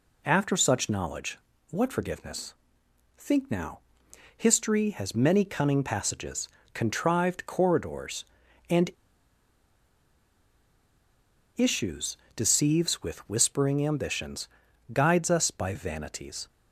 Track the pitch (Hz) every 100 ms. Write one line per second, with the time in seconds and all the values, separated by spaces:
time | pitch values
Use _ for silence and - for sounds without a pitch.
0 | _ _ 143 175 196 185 - 127 - 104
1 | 85 71 - - _ _ _ 170 254 -
2 | 90 78 - - - _ _ _ _ _
3 | _ _ - 285 269 95 78 - _ _
4 | _ - - _ 226 - - 214 214 -
5 | 98 113 139 202 196 - 143 139 135 104
6 | - - 69 - - _ _ - 113 -
7 | 165 175 180 175 - - 180 156 85 71
8 | 65 - - _ _ _ - 175 180 _
9 | _ _ _ _ _ _ _ _ _ _
10 | _ _ _ _ _ _ _ _ _ _
11 | _ _ _ _ _ - 247 - 98 71
12 | - - _ - 110 - 147 160 165 -
13 | 85 - - 107 - - 139 143 147 147
14 | - - 71 139 - _ _ _ - 120
15 | 147 175 170 170 - - 95 98 82 78
16 | 73 - 69 - - _ _